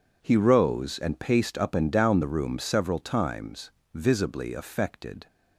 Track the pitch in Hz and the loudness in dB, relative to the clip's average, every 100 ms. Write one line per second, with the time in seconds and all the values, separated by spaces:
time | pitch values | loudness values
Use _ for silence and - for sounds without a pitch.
0 | _ _ - 113 107 127 78 60 67 - | _ _ 2 4 6 6 4 0 -6 -6
1 | 82 76 - 120 107 - 101 90 78 107 | -6 -4 0 0 0 -4 -2 0 2 2
2 | 113 98 73 78 65 64 - 113 90 85 | 4 4 2 -2 -2 -4 -2 -2 0 -4
3 | - 123 78 57 53 55 - _ _ 80 | -2 -2 -2 -4 -12 -14 -20 _ _ -2
4 | 80 113 85 65 60 69 - - 101 - | 0 2 0 -4 -8 -8 -8 -4 -4 -4
5 | 57 50 - _ _ | -14 -14 -18 _ _